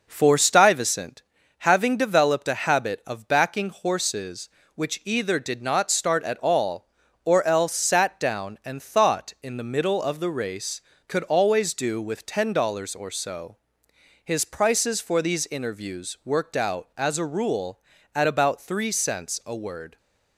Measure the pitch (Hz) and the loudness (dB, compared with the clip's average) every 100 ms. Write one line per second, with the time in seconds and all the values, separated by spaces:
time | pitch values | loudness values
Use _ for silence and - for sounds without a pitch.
0 | _ - 147 143 - 175 208 151 117 - | _ 4 4 6 4 6 6 4 -2 -4
1 | 85 - _ _ _ _ 170 185 247 247 | -8 -16 _ _ _ _ 4 4 4 0
2 | 247 175 147 143 - 127 - 139 113 98 | 2 4 4 2 -2 -4 2 0 0 -8
3 | - 117 110 143 170 208 196 - 180 180 | -8 -12 0 2 2 0 -6 -4 -2 0
4 | - 104 95 87 - _ _ - 156 - | -2 -4 -8 -12 -16 _ _ -6 -6 -4
5 | 202 226 202 165 127 120 127 160 196 - | -2 -2 0 -2 -2 -6 -2 0 0 -2
6 | 175 165 - 120 139 170 101 90 _ _ | 0 0 -2 -2 2 2 0 -6 _ _
7 | _ _ - 180 160 160 165 - - 180 | _ _ 2 4 4 2 2 -2 2 2
8 | 190 _ 139 107 98 107 131 135 - 214 | 2 _ -2 -2 -8 -10 -12 -12 -2 4
9 | 208 104 - - 131 123 117 135 175 196 | 4 2 -6 -16 -10 -8 -4 -2 0 0
10 | 127 151 175 139 101 95 - - _ _ | -2 -4 -4 -2 -4 -6 -8 -10 _ _
11 | - - - 160 202 220 190 - 123 110 | -4 -4 2 2 4 4 0 -2 -2 -2
12 | 110 110 - 208 220 170 113 101 98 - | -4 -8 -6 -2 0 0 0 -2 -8 -10
13 | 95 - - 90 85 107 _ _ _ _ | -10 -8 -8 -8 -12 -18 _ _ _ _
14 | _ _ - 160 - - 214 233 233 214 | _ _ -4 -4 -4 0 2 2 0 -4
15 | - 170 165 170 - 143 120 104 101 90 | 0 0 2 -2 -4 -6 -6 -6 -8 -8
16 | 90 - 123 151 160 135 107 92 - - | -10 -12 -2 -2 0 -2 -2 -4 -8 -4
17 | 143 156 160 160 233 117 90 95 _ _ | -2 -2 -4 -2 -2 -2 -4 -10 _ _
18 | _ 147 151 147 139 - - 190 220 - | _ 0 0 4 2 0 -6 -4 -2 -2
19 | - 101 85 - - 117 104 87 82 _ | -2 -4 -6 -10 -8 -8 -8 -10 -12 _
20 | _ _ _ | _ _ _